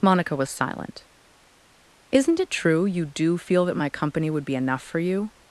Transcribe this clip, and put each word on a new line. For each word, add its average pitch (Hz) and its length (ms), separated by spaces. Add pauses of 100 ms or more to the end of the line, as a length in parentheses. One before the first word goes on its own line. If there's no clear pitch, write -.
Monica 180 340
was 135 140
silent. - 580 (1040)
"Isn't 302 280
it 370 100
true? 165 360
You 175 200
do 160 320
feel 180 280
that 180 120
my 143 120
company 156 400
would 151 160
be 139 100
enough 131 280
for - 160
you?" 190 320 (200)